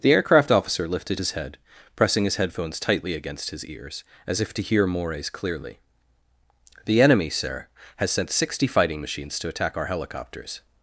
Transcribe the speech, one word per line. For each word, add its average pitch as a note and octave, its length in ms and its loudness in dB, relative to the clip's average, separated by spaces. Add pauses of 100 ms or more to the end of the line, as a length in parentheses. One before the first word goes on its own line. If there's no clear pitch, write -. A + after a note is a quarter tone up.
The C3+ 100 6
aircraft D#3+ 400 6
officer F#2 360 2
lifted F2+ 320 -4
his F#2 160 -4
head, D2 240 -8 (400)
pressing G#2+ 280 4
his G2 120 0
headphones E2+ 420 -4
tightly E2+ 360 -2
against C#2+ 360 -8
his D2+ 140 -10
ears, C#2+ 400 -14 (220)
as F#2+ 140 -2
if - 140 -2
to G#2 80 -4
hear G#2 240 4
mores E2+ 420 -4
clearly. C#2+ 520 -8 (1040)
"The A2 180 4
enemy, A2 280 6
sir, - 360 -6 (300)
has G2 160 -2
sent - 180 -2
sixty - 380 0
fighting D#2+ 320 2
machines C#2+ 400 -8
to E2+ 80 -6
attack - 280 -4
our A2+ 100 -4
helicopters. C#2+ 760 -8 (220)